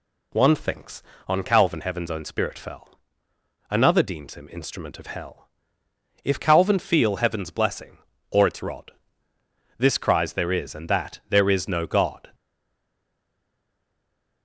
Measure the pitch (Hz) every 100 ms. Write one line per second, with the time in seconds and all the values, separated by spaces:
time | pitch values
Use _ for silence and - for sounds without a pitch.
0 | _ _ _ 107 131 156 - - - -
1 | - - - 95 92 117 95 82 92 87
2 | 82 80 78 - 82 - - 71 - _
3 | _ _ _ _ _ _ _ 107 135 180
4 | 104 80 69 - 73 87 82 - 76 76
5 | 78 90 71 - _ _ _ _ _ _
6 | _ _ - 139 - 156 185 196 - 170
7 | 107 98 117 107 92 - 107 - - -
8 | _ _ _ 101 98 - 92 65 - _
9 | _ _ _ _ _ _ _ _ 131 -
10 | - 85 85 - 87 92 71 76 82 98
11 | - - _ 101 98 95 87 87 85 104
12 | 85 - - _ _ _ _ _ _ _
13 | _ _ _ _ _ _ _ _ _ _
14 | _ _ _ _